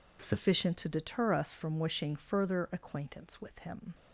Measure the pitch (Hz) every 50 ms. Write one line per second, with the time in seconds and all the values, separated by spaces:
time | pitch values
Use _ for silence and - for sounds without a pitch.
0 | _ - - - - - 107 101 - 202 180 - - 175 175 - - 160 151 156
1 | - - - - 233 220 175 147 147 - - - - 160 156 156 160 160 - -
2 | 156 147 151 147 - - - 202 196 180 185 180 170 - - 180 - - - 196
3 | 147 - - 160 160 - - - 208 - - - - 175 - - - - 170 -
4 | - -